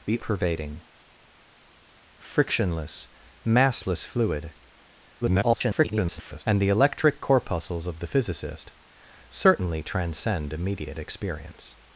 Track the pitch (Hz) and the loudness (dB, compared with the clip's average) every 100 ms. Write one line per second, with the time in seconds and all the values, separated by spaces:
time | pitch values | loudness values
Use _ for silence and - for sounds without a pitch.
0 | - 113 - 98 90 80 76 76 - - | -2 -4 -2 0 0 0 -4 -10 -14 -20
1 | - - - - - - - - - - | -20 -20 -20 -20 -20 -20 -20 -20 -20 -20
2 | - - - - 143 - 95 82 76 - | -20 -20 -2 0 2 2 0 0 -2 -6
3 | - - - - 113 117 135 - - 87 | -6 -14 -20 -6 2 4 4 2 -2 0
4 | - 120 110 76 78 - - - - - | 0 0 0 -2 -6 -14 -20 -20 -20 -20
5 | - - 117 92 110 117 117 107 123 107 | -20 -4 2 2 4 2 2 2 2 2
6 | 87 - - 73 - 101 98 101 143 - | 0 -2 -8 -6 0 2 4 4 2 4
7 | 156 - - 131 - 87 - 85 85 80 | 0 0 2 2 4 -2 -2 -2 -4 -6
8 | 85 135 117 82 73 76 - - - - | -2 0 0 -2 -4 -8 -10 -12 -20 -20
9 | - - - - 190 185 90 80 - 95 | -20 -20 -6 4 4 4 0 -2 -2 -2
10 | 87 80 117 90 76 78 92 98 76 80 | -2 -2 -2 -2 -2 -4 -4 -4 -6 -8
11 | 76 - 101 73 71 - - - - | -8 -6 -4 -6 -10 -12 -12 -12 -20